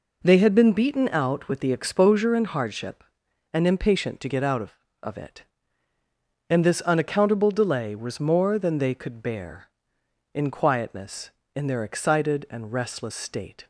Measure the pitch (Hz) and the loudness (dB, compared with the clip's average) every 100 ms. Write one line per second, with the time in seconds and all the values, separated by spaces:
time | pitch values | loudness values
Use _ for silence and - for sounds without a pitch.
0 | _ _ 170 185 214 196 233 202 262 285 | _ _ 4 6 6 6 6 4 0 0
1 | 254 160 127 139 - 135 135 127 - - | -2 0 -2 -4 -6 -4 -2 -2 -2 4
2 | 190 214 226 233 214 151 117 - 98 - | 4 4 2 0 -2 -4 -4 -6 -12 -14
3 | _ _ _ _ _ 160 175 185 214 190 | _ _ _ _ _ 0 2 2 2 2
4 | 127 - 131 131 139 127 98 _ _ _ | -2 -8 -6 -2 -2 -2 -6 _ _ _
5 | - 107 - - _ _ _ _ _ _ | -12 -10 -14 -18 _ _ _ _ _ _
6 | _ _ _ _ _ 170 170 165 - 165 | _ _ _ _ _ 4 4 2 0 0
7 | 156 208 208 208 208 190 202 131 110 104 | 2 2 2 4 2 2 0 0 -4 -8
8 | 120 - 151 170 190 214 185 156 131 127 | -8 -4 0 2 2 0 0 0 0 -2
9 | 139 117 120 107 87 85 - _ _ _ | -10 -8 -8 -8 -10 -14 -20 _ _ _
10 | _ _ _ 143 147 - 156 127 113 98 | _ _ _ -4 -4 0 0 0 -4 -10
11 | 98 - - _ _ - 143 123 107 - | -12 -14 -16 _ _ -6 -4 -4 -4 -4
12 | - 156 151 147 143 117 110 123 120 - | 0 0 0 -4 -6 -12 -6 -4 -4 -8
13 | 113 - - 120 92 - | -10 -10 -10 -10 -10 -18